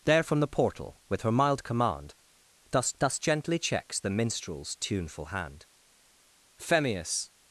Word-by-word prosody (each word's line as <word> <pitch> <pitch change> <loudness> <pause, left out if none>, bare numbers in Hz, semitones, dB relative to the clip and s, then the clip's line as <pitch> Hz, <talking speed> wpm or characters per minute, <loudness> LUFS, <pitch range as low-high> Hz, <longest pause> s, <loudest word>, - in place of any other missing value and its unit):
There 160 +1 +7
from 155 -1 +1
the 145 - +3
portal, - - -1
with - - -2
her 110 - +1
mild 140 +3 +4
command, 110 -12 -1 0.6
Thus - - +3
Thus - - +2
gently 155 +2 +1
checks 165 - -1
the 100 - -3
minstrel's 115 +3 -2
tuneful 80 -6 -4
hand: 85 -7 -8 0.9
"Phemius! 125 - +1
115 Hz, 135 wpm, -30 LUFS, 90-150 Hz, 0.9 s, There